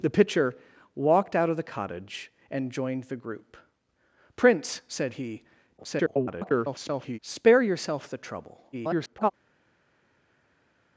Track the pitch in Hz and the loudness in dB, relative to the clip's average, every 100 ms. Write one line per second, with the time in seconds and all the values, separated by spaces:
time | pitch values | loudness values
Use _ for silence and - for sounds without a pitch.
0 | 151 185 202 180 131 - _ _ _ - | 0 -2 -4 -2 -2 -4 _ _ _ -4
1 | 139 175 196 180 165 160 160 - 98 87 | 2 2 2 -2 0 -2 -6 -8 -8 -10
2 | 98 - - _ _ 139 131 127 131 131 | -12 -16 -16 _ _ -6 -6 -4 -4 -6
3 | 127 127 117 107 _ - _ _ _ _ | -8 -12 -10 -12 _ -20 _ _ _ _
4 | _ _ _ - 254 180 - - _ - | _ _ _ 6 6 6 -2 -10 _ -4
5 | 139 117 123 107 _ _ _ _ - 156 | -4 -4 -8 -8 _ _ _ _ -6 0
6 | 165 139 127 85 98 131 120 131 - 139 | 2 2 0 -4 0 2 2 -6 -6 -6
7 | - 117 - - 226 247 226 175 - 147 | -6 -10 -10 4 8 8 6 0 -2 -6
8 | - 127 - 95 - - _ 127 117 170 | -6 -10 -8 -10 -12 -20 _ -6 0 0
9 | 143 - 214 _ _ _ _ _ _ _ | -2 0 0 _ _ _ _ _ _ _
10 | _ _ _ _ _ _ _ _ _ | _ _ _ _ _ _ _ _ _